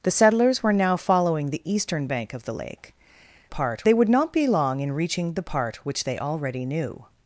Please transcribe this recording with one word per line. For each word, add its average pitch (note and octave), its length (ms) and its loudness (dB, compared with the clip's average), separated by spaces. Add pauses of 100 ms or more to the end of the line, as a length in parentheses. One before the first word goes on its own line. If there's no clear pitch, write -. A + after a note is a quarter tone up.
The F#3 80 2
settlers A3+ 520 4
were G#3+ 100 2
now F#3 240 2
following E3+ 520 2
the D3 140 -4
eastern F3 440 -4
bank B2 260 -6
of A#2 120 -12
the A2+ 80 -6
lake, - 400 -12 (540)
part B2 400 -4
they A3 80 8
would A3+ 160 4
not C#4+ 220 2
be D4+ 140 2
long C#3+ 340 2
in C#3 120 -4
reaching E3+ 420 -2
the F3+ 80 -4
part B2 360 -4
which - 260 -6
they B2+ 140 -4
already C#3 460 -4
knew. C3+ 420 -6 (200)